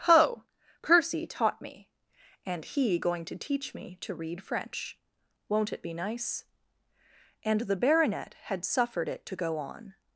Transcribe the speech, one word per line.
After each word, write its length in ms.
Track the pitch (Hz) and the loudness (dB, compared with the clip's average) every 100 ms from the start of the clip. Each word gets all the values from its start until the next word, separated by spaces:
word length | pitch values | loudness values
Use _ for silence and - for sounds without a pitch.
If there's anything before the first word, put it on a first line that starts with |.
"Ho! 380 | - 330 160 - _ _ _ _ | 10 8 8 0 _ _ _ _
Percy 460 | - 339 - 160 170 | 6 6 6 -4 -4
taught 340 | - 220 - | 0 0 0
me; 300 | - - - _ _ _ - _ | -14 -14 -20 _ _ _ -20 _
and 200 | - 175 | -6 -6
he 340 | - - 247 170 | -4 0 2 2
going 280 | 175 170 | 2 -2
to 100 | 165 | -6
teach 400 | 180 - 277 - | -10 -4 -4 -4
me 220 | 175 156 185 | -10 -12 -10
to 140 | - | -8
read 280 | 170 160 175 | -6 -6 -6
French. 560 | - 220 - - - - _ _ _ _ _ | -4 -6 -4 -10 -10 -14 _ _ _ _ _
Won't 240 | 214 214 | 0 0
it 100 | - | -4
be 100 | 175 | -6
nice?" 520 | 165 190 240 - - _ _ _ _ _ _ _ - _ _ | -4 -4 -4 -6 -8 _ _ _ _ _ _ _ -20 _ _
And 180 | 214 214 | -2 0
the 160 | 208 190 | 0 2
baronet 580 | 247 320 294 156 131 - | 4 4 2 0 -6 -14
had 200 | - 185 | -6 -6
suffered 440 | - - 240 - 160 | -2 -2 0 -2 -4
it 160 | 131 - | -6 -8
to 100 | 185 | -4
go 200 | 165 156 | -2 -2
on. 360 | 135 131 190 - _ | -6 -10 -16 -20 _